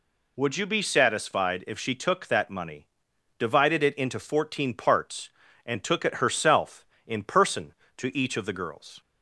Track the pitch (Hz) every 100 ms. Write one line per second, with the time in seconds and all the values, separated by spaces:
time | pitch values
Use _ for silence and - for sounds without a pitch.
0 | _ _ _ - 139 147 202 214 - 151
1 | 123 107 - 101 92 90 - 110 - -
2 | - 185 - 113 - 98 82 73 _ _
3 | _ _ _ _ 117 143 147 160 143 135
4 | 131 110 - 151 151 - 135 113 - 104
5 | - - - _ - _ - 117 - 170
6 | - - 120 - - 104 82 - _ _
7 | - 110 101 180 196 - 73 _ _ -
8 | 127 139 127 127 101 92 87 73 - -
9 | _ _